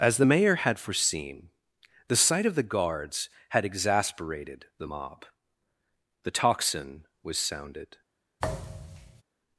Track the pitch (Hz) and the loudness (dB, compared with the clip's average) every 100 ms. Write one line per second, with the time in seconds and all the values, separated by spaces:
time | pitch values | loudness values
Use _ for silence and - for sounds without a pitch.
0 | 120 117 135 156 208 175 123 110 - 95 | 4 6 6 6 4 4 0 -2 -4 -2
1 | - 80 71 69 85 _ _ _ _ _ | 0 -2 -8 -14 -20 _ _ _ _ _
2 | _ 120 - 165 220 160 110 104 87 78 | _ 2 4 4 2 0 -2 0 0 -2
3 | 73 - - - _ 120 101 95 101 101 | -6 -8 -8 -12 _ 2 2 0 4 4
4 | - - 80 78 73 67 - _ 78 73 | 2 -6 -8 -6 -8 -16 -20 _ -8 -8
5 | 69 - - _ _ _ _ _ _ _ | -10 -14 -20 _ _ _ _ _ _ _
6 | _ _ - - 120 110 - 80 69 71 | _ _ -6 2 2 2 -2 -4 -8 -16
7 | - _ 80 78 - 78 71 76 78 - | -20 _ -6 -4 -4 -8 -12 -14 -16 -20
8 | _ _ _ _ - - - - - - | _ _ _ _ -6 -6 -12 -16 -18 -20
9 | - - _ _ _ | -20 -20 _ _ _